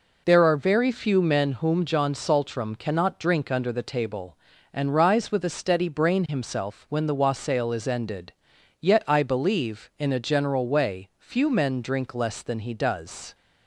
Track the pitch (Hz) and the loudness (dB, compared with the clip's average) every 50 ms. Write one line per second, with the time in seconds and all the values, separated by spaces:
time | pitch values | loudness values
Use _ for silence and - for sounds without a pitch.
0 | _ _ _ _ _ 175 175 175 170 160 156 143 - 190 196 226 240 262 233 - | _ _ _ _ _ 6 6 8 8 6 4 4 2 2 2 4 2 0 -2 -2
1 | - 214 196 190 180 160 147 147 143 143 135 - 160 160 165 175 175 - 165 151 | 0 2 4 4 4 4 4 4 2 0 -2 0 0 0 2 2 0 0 0 0
2 | 143 143 143 - - - 156 147 139 - - 131 113 107 110 - - 156 156 165 | 0 0 -2 -4 0 2 2 2 0 -2 -6 -6 -4 -6 -6 -6 -4 -2 0 0
3 | 180 190 175 _ - 170 175 156 139 - 135 127 120 123 113 120 113 - - 123 | 0 -2 -2 _ 0 0 0 0 0 -2 -4 -2 -2 -2 -4 -4 -6 -4 -4 -4
4 | 117 107 110 101 92 92 _ _ _ _ _ _ _ _ - 131 139 139 139 156 | -4 -4 -6 -8 -10 -12 _ _ _ _ _ _ _ _ -6 -4 -2 0 2 4
5 | 165 180 208 233 220 - 214 190 175 175 - - - - 175 165 180 170 147 151 | 4 4 4 2 0 -2 -4 -2 -2 -4 -6 -4 0 0 0 0 0 -4 -2 0
6 | 156 170 185 190 180 156 147 131 120 - - 117 98 101 - _ - _ 147 151 | 0 2 2 0 -2 -2 -4 -6 -6 -4 -6 -6 -6 -6 -10 _ -12 _ -4 -2
7 | 156 151 147 135 139 135 131 - - - 135 123 117 117 117 113 107 131 123 120 | -2 -2 0 2 2 0 0 -2 -4 -2 -2 0 0 -2 -4 -4 -2 -4 -4 -2
8 | 117 104 104 92 87 - _ _ _ _ _ _ _ _ _ _ - 175 208 220 | -4 -6 -8 -10 -12 -16 _ _ _ _ _ _ _ _ _ _ 2 4 4 4
9 | - - 151 151 147 120 135 127 139 185 226 175 127 113 107 - - - _ _ | 4 2 2 2 2 2 -2 0 0 0 0 0 -2 -4 -6 -10 -14 -20 _ _
10 | 147 139 135 127 117 - 151 143 143 143 139 131 123 120 135 151 139 107 95 95 | -2 -2 -2 -2 0 0 0 0 0 0 -2 -2 -2 0 0 0 0 0 -4 -8
11 | 98 _ _ _ _ _ - 240 277 311 262 190 147 135 131 127 117 - 135 135 | -12 _ _ _ _ _ -2 0 0 2 2 2 2 0 0 -4 -4 -2 -4 -4
12 | 127 - - 120 120 113 - - - - 117 110 107 120 117 104 143 127 104 87 | -4 -6 -4 -4 -4 -4 -4 -8 -8 -6 -6 -6 -4 -8 -4 -2 -2 -2 -2 -4
13 | 82 82 - - - - - _ _ _ _ _ _ | -8 -14 -16 -16 -16 -18 -20 _ _ _ _ _ _